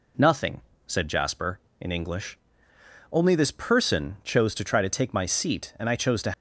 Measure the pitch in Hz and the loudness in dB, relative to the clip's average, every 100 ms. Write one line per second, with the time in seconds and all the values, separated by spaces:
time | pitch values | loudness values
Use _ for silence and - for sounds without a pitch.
0 | _ 131 147 147 87 - - _ - - | _ 4 4 4 -4 -6 -18 _ -4 -4
1 | 76 80 71 - 85 92 _ _ 90 87 | 0 0 -2 -2 -6 -6 _ _ -6 -4
2 | 82 90 - - _ _ _ _ - - | -4 -6 -8 -16 _ _ _ _ -20 -20
3 | - 160 175 170 143 - - 240 - 87 | -4 2 4 4 2 -2 2 2 4 0
4 | 73 98 - 127 110 - 101 117 95 - | -2 -10 0 2 2 -2 -2 0 0 -2
5 | 127 104 90 - 175 98 - - 117 120 | -2 -2 -2 -2 -2 -4 -8 -6 -4 0
6 | 135 113 110 104 | 0 0 -2 -6